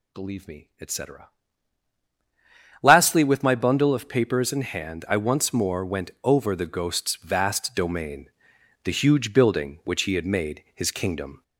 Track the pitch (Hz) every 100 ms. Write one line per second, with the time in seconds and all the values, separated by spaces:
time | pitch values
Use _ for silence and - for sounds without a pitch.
0 | _ - 95 98 - 76 _ _ 78 -
1 | 76 69 - _ _ _ _ _ _ _
2 | _ _ _ _ _ - _ - 131 165
3 | 170 165 143 135 135 123 123 139 147 127
4 | - 127 117 127 123 139 127 95 78 82
5 | - 104 107 143 - 123 95 90 92 95
6 | 85 _ 123 139 107 90 85 92 87 -
7 | - - 82 92 98 - - - 87 87
8 | 78 71 69 _ _ _ _ _ - 85
9 | 139 147 113 135 120 85 71 73 - 90
10 | - 92 85 98 78 76 _ - 82 -
11 | 101 78 69 71 _